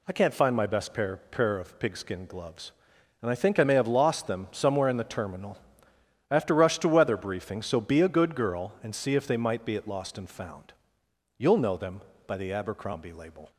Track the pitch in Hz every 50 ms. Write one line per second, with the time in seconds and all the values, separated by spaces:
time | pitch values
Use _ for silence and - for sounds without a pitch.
0 | _ - 185 - 196 151 - - 147 131 123 113 104 101 107 104 - - - -
1 | 107 95 95 - - _ - - 120 107 104 95 87 - - - - 110 92 -
2 | - - 104 90 95 90 - 90 85 85 90 - - - _ _ _ _ _ _
3 | _ _ _ _ - 120 123 - - 196 202 - 147 135 139 131 120 113 120 123
4 | 143 160 151 - - - 98 90 95 - - - - 139 139 143 139 131 127 120
5 | 113 - - - 107 98 92 92 101 101 101 - - _ _ _ _ _ _ _
6 | _ _ _ _ _ _ 139 151 151 - 160 151 160 160 - - - 170 156 165
7 | 156 123 110 95 - 98 95 90 - - 95 - - - - 120 104 - 135 151
8 | 180 185 - 165 170 165 156 135 117 98 87 87 90 107 - - - 110 101 -
9 | - 139 139 139 135 - 123 117 117 113 113 117 113 113 107 101 - 107 101 95
10 | 92 - - 107 95 - - - 92 80 73 - - - - _ _ _ _ _
11 | _ _ _ _ _ _ _ _ 117 160 220 208 127 104 92 87 98 92 92 95
12 | - - _ _ _ - 101 95 98 92 95 104 101 110 104 - - 101 92 80
13 | 80 87 82 80 80 82 80 78 78 - _